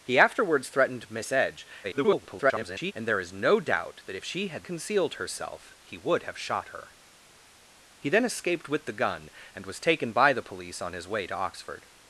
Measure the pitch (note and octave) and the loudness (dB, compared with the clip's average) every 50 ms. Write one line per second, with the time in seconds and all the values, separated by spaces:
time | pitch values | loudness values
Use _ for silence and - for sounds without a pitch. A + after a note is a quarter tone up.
0 | _ - B2 C3+ F#3+ A3+ - - A#3 E3+ D#3 C#3 B2+ - - C#3 C3 A#2+ B2+ A#2 | _ 4 8 8 8 8 8 2 4 4 4 2 2 2 4 4 4 4 4 -8
1 | - - G#2+ A2+ G#2 - C3+ C3+ G#2+ E2+ E2 - - - - - - G2+ F2 C#3 | -10 -8 -8 -8 -4 0 2 2 2 2 -2 -8 -18 -18 -18 -10 -8 -4 -2 2
2 | C3+ - - - - - - F#2+ - C3 B2+ A2+ A2+ - F#2 - D#3+ F#3+ - A2 | 4 4 4 4 0 -10 -8 2 4 4 4 4 -4 -6 -8 -6 -6 -6 -6 -4
3 | A2+ A2+ G#2+ G2 F#2 F2 F#2 G2 G#2+ C#3+ G3+ A3+ D#3+ C3+ G2+ E2+ E2 D#2 - - | 0 0 0 0 0 -4 -6 0 4 4 4 4 4 0 0 0 -2 -6 -14 -16
4 | - - F#2+ F#2 - - - E3+ G#3 F#3+ D3+ A#2 - - F3+ D#3+ - - G#3 G3 | -14 -10 -10 -10 -8 -8 -6 -6 -6 -6 -8 -10 -10 -10 -10 -10 -6 -2 0 0
5 | E3+ C3 - - F#2 E2+ - - D#2+ - - - - - - - - - G2+ F2 | 0 0 -2 -6 -8 -8 -6 -8 -8 -10 -10 -14 -16 -20 -20 -20 -16 -16 -16 -6
6 | F#2+ C#3+ E3+ C#3 - - - - - - A#2 G2 - - - - - - - - | 0 0 0 0 0 -6 -10 -8 -4 -2 -2 -4 -4 -6 -14 -14 -16 -16 -20 -20
7 | - - - - - - - - - - - - - - - - - - - - | -20 -20 -20 -20 -20 -20 -20 -20 -20 -20 -20 -20 -20 -20 -20 -20 -20 -20 -20 -6
8 | - C#3+ D#3 A3 B3+ A3 - - - F3 F3 D#3+ - - C#3+ D3+ - - G#2+ G#2+ | -2 2 4 4 4 2 -2 -2 -2 -2 -2 -2 -2 -4 -4 -4 -4 -6 -2 -2
9 | A#2+ G#2 F2+ D#2 D#2 D2+ - - - - - G2 F#2+ F#2+ F#2 - - E3 E3 - | 0 -2 -2 -4 -10 -16 -18 -20 -20 -16 -16 -14 -12 -12 -12 -2 0 0 2 2
10 | C#3 A#2+ G#2 A#2+ C3 C#3+ C3 A#2 - - G#2 F2+ F2+ F2 F2 - G2 F2 F2 F2 | -2 -2 4 6 6 6 4 2 -4 -6 -12 -12 -10 -12 -8 -8 -8 -6 -6 -8
11 | E2+ F2+ G#2+ A2 F2+ - F#2+ F#2 F#2+ F2 - - - - D2 - - - - - | -6 -4 -4 -4 -2 -4 -4 -4 -4 -4 -6 -10 -12 -12 -12 -14 -14 -20 -20 -20
12 | - | -20